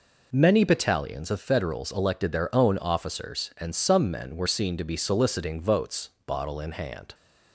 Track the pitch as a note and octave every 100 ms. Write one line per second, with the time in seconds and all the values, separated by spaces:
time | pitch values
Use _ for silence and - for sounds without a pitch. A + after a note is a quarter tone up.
0 | _ _ _ C3 E3 G#3+ G#3 - - E2
1 | C#2+ A1+ F#2 G2+ - C3 F2 B1 C#2+ G2+
2 | G2 F2+ F#2 D#2+ E2+ B2 A#2+ G2 F2 E2+
3 | - - - - - - E2+ - - F#3+
4 | A2 C2 B1 E2 F2+ - G2 E2+ D#2+ E2
5 | - G#2 B2+ - E2 D#2+ E2+ G2+ B1 -
6 | - _ - C#2 D2 D2+ D#2 - D2 G1+
7 | - - _ _ _